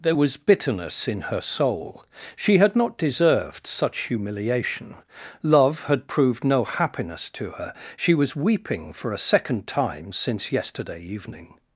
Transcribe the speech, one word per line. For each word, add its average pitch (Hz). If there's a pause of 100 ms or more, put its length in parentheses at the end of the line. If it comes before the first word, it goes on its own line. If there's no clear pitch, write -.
There 165
was 143
bitterness 101
in 107
her 92
soul. - (300)
She 208
had 202
not 240
deserved 131
such -
humiliation. 107 (480)
Love 151
had 143
proved 127
no 135
happiness 98
to 95
her: - (200)
she -
was 143
weeping 123
for 113
a 98
second -
time 98
since -
yesterday 95
evening. 85 (220)